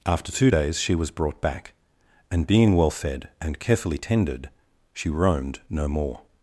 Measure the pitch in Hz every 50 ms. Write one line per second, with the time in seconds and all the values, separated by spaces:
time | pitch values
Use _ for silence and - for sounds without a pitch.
0 | _ - 85 80 - - - - 131 131 - 78 73 73 80 - - - 92 82
1 | 82 73 _ - 80 76 - - - 78 67 85 _ - _ _ _ _ _ _
2 | _ _ _ _ _ _ 90 85 78 - 98 113 113 107 95 85 82 76 - -
3 | - 76 67 69 - - _ _ - 80 71 - - - 117 - - 92 76 -
4 | - - 113 113 95 67 65 65 65 - _ _ _ _ _ _ _ _ _ -
5 | - 87 73 78 92 95 82 69 67 69 65 - _ _ 82 76 73 73 73 76
6 | 73 67 60 - _ _ _ _